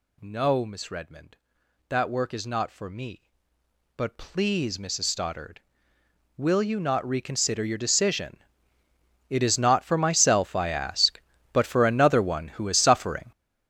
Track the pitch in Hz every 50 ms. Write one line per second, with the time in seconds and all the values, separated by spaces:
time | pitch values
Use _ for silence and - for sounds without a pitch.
0 | _ _ _ _ 104 101 104 113 131 143 139 127 117 107 101 95 - - 95 85
1 | 82 _ 78 76 - - - _ _ _ _ _ _ _ _ _ _ _ 131 123
2 | 120 98 120 127 127 - - 110 98 120 120 113 104 - _ - 107 92 95 110
3 | 120 120 92 - _ _ _ _ _ _ _ _ _ _ _ _ _ _ _ -
4 | 120 110 _ - - - - 180 202 208 202 185 139 110 - - 98 - - -
5 | - - - - 90 82 80 80 76 - - - _ _ _ _ _ _ _ _
6 | _ _ _ _ _ _ _ - 135 160 180 196 214 208 220 214 170 143 131 123
7 | - 123 131 127 - - 135 - - - 110 110 110 110 110 107 120 117 - -
8 | 196 202 - - 87 - - _ _ _ _ _ _ _ _ _ _ _ _ _
9 | _ _ _ _ _ _ 131 127 123 117 - - 123 123 131 - - - 170 160
10 | 160 160 165 - - - 113 101 92 - - 95 87 85 80 71 69 - - -
11 | - - _ - _ _ _ _ _ _ - 127 117 - - 127 117 113 117 123
12 | 139 151 143 120 98 90 82 76 82 80 - - 110 98 92 - - 135 123 -
13 | - 92 76 - - - _ _ _ _ _ _ _